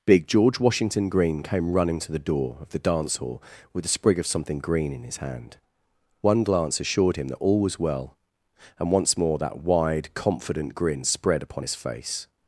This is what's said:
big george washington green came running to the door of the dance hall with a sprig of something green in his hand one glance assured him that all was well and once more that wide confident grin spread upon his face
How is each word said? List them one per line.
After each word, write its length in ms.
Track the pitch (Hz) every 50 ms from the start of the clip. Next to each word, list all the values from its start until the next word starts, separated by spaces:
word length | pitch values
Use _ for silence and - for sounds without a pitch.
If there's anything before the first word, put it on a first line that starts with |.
| _
big 180 | - 98 90 78
george 340 | - - 107 107 127 123 -
washington 500 | 120 123 117 - 113 104 - 107 101 95
green 340 | 92 95 87 82 80 76 73
came 300 | - 104 92 85 85 87
running 260 | 92 87 85 82 80
to 120 | - -
the 60 | 80
door 400 | 76 73 - 78 71 67 62 60 71
of 100 | - -
the 100 | - 80
dance 380 | - 95 85 80 76 - -
hall 240 | - - 62 62 - - - - - - _
with 140 | _ - -
a 80 | - -
sprig 240 | - - 113 92
of 80 | 87 82
something 320 | - - 85 73 - 76
green 340 | 71 - - 82 80 78 71
in 120 | 67 62 60
his 140 | 62 -
hand 400 | - 78 67 64 60 58 60 - _ _ _ _ _ _ _ _ _ _ _ _ _
one 220 | - 104 107 117 110
glance 360 | 98 95 87 80 73 - -
assured 380 | - - - 104 95 90 85
him 100 | - 69
that 80 | 65 64
all 240 | - - 95 101 104
was 180 | 101 95 -
well 400 | - 82 80 71 67 65 64 _ _ _ _ _ _ _ _ _ _ - - _ _
and 120 | 87 85
once 240 | 92 98 85 - -
more 220 | 90 87 80 78
that 220 | 73 76 - - 67
wide 520 | 76 87 90 85 80 80 80 80 73 - _
confident 580 | - - 107 90 - - - 82 78 76 67 -
grin 300 | - 87 82 71 67 65
spread 400 | - - - - 95 82 76 -
upon 200 | _ - -
his 140 | 69 - -
face 540 | - - 65 58 60 - - - - - _ _ _ _